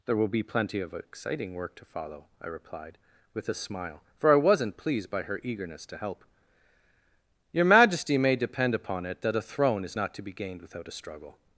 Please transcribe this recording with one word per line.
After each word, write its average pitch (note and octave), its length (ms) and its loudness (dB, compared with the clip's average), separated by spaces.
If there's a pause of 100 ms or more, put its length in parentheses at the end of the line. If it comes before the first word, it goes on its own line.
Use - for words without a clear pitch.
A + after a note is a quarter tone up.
"There A#2+ 100 2
will G#2+ 120 4
be G#2+ 160 0
plenty G#2 360 0
of F2 140 -6
exciting G2 600 -6
work F2+ 220 -8
to - 100 -20
follow," D2+ 420 -10 (140)
I - 60 -10
replied, E2 500 -12 (360)
with A2 160 -4
a A2 40 -4
smile, F2 500 -8 (140)
for D3+ 140 4
I C#3+ 40 8
wasn't C#3+ 420 2
pleased A#2 320 -4
by F#2+ 140 -4
her G2+ 200 -6
eagerness F#2+ 440 -8
to E2 100 -12
help. G2+ 260 -8 (1300)
"Your E3+ 140 2
Majesty F#3 520 8
may C3 180 6
depend B2 380 0
upon F#2 320 -4
it F2+ 160 -6
that A2 140 0
a A2 60 2
throne A2+ 420 0
is F2+ 140 -8
not G#2 200 -2
to - 60 -10
be G2 120 -10
gained F#2 280 -8
without E2+ 260 -12
a - 40 -12
struggle." D2+ 480 -14 (200)